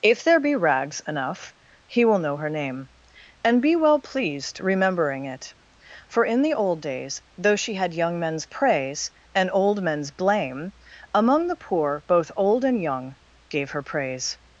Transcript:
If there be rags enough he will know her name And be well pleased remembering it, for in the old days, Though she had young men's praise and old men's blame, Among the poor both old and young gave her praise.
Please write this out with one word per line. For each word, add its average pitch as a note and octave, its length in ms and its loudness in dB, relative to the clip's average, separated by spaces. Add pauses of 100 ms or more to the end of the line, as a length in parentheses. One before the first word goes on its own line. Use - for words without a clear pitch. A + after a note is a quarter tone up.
If A3+ 200 4
there E4 160 6
be D4 160 2
rags D3 480 0
enough D3+ 500 -6 (320)
he A#3+ 200 2
will A3 120 4
know D3 200 -2
her D3+ 120 -4
name C3+ 400 -6 (540)
And A#3+ 180 4
be D#4 140 4
well D4+ 240 4
pleased D#3+ 600 -6
remembering F#3 680 0
it, C3 280 -12 (540)
for A#3 180 2
in A#3 160 2
the D4+ 140 2
old F#3 260 -2
days, C3+ 400 -8 (160)
Though G#3 180 4
she G#3 200 -6
had F#3 180 -2
young E3+ 260 -2
men's D#3+ 280 -4
praise D3 640 -2 (240)
and F#3 180 0
old G3 300 2
men's D3+ 260 -2
blame, F3 640 -2 (400)
Among B3+ 320 4
the F4 160 -6
poor D3 460 -2
both E3+ 280 2
old G#3+ 300 2
and B3 160 0
young C3+ 320 -4 (340)
gave C#3+ 220 -4
her C#3+ 140 -6
praise. C3 560 -6 (200)